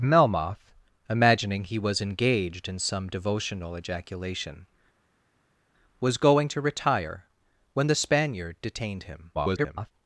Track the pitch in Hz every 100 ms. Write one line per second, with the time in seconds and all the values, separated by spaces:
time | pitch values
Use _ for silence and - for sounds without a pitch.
0 | 127 165 135 90 80 104 _ - _ _
1 | - 113 117 117 101 98 95 110 104 101
2 | 101 95 123 117 90 87 - 92 - 98
3 | 95 95 101 104 - 95 85 85 85 87
4 | - 90 92 92 78 73 90 _ _ _
5 | _ _ _ _ _ _ _ _ _ _
6 | 127 120 147 143 147 147 143 - 147 117
7 | 80 90 _ _ _ _ _ - 147 151
8 | - 147 151 101 85 82 110 - 110 98
9 | - 78 82 78 78 92 147 76 107 _